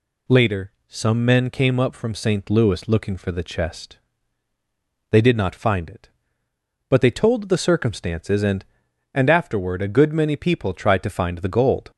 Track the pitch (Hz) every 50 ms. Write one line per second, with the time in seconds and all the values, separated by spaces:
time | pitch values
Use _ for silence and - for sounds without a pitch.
0 | _ _ _ _ _ - 127 127 120 107 104 98 95 - _ _ _ _ - -
1 | - 113 110 117 120 120 123 127 127 127 - - 135 131 127 127 127 127 - -
2 | - 113 104 - - 113 104 101 - - 104 110 117 104 90 - - - - -
3 | - - 95 87 - 95 85 90 85 - - - 82 - - - - _ - _
4 | _ _ _ _ _ _ _ _ _ _ _ _ _ _ _ _ _ _ _ _
5 | _ _ - 110 113 127 123 110 98 90 - - - 113 101 92 82 82 - -
6 | _ _ _ _ _ _ _ _ _ _ _ _ _ _ _ _ _ _ 135 127
7 | - 127 - - - 220 247 233 202 185 185 160 - - 175 160 - 113 - -
8 | - 87 85 80 - - 101 104 104 101 98 95 - _ _ _ _ _ _ _
9 | _ _ - 139 131 135 160 175 165 _ - 98 90 92 90 90 98 101 101 127
10 | 151 156 151 160 156 151 147 - - 175 170 - - 98 90 - - 107 98 92
11 | - 104 - - 90 87 90 85 90 95 - 110 131 131 92 90 - - _